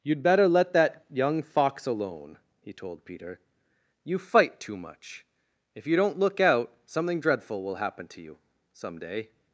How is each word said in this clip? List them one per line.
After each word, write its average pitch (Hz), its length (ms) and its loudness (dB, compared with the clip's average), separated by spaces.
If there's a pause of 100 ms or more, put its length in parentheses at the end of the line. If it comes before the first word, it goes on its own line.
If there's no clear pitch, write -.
"You'd 143 200 -2
better 190 240 6
let 180 280 2
that 160 360 2
young 147 320 2
fox 139 440 0
alone!" 92 520 -6 (240)
he 98 120 -18
told 90 320 -14
Peter. 87 340 -14 (640)
"You 180 140 -4
fight 185 420 2
too 104 180 -12
much. - 480 -16 (500)
If 110 100 -18
you 160 100 0
don't 190 240 0
look 196 200 0
out, 139 340 4 (120)
something 170 340 -4
dreadful 113 440 -2
will 95 120 -6
happen 92 320 -8
to - 140 -18
you, 78 160 -18 (360)
some 87 240 -12
day. 92 320 -10 (240)